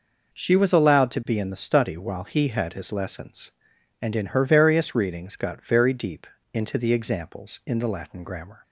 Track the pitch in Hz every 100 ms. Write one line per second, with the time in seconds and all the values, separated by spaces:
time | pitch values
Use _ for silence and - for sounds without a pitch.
0 | _ _ _ - - 185 196 170 151 143
1 | 127 135 120 110 95 95 - 147 110 85
2 | 98 92 95 151 143 107 82 98 92 104
3 | 95 - - - - _ _ _ _ _
4 | 110 110 101 131 135 151 156 160 156 123
5 | 98 85 92 - 92 82 - 117 123 131
6 | 101 151 - _ _ 113 107 120 117 120
7 | 113 95 82 - 104 - - 113 117 92
8 | - 92 85 87 90 107 _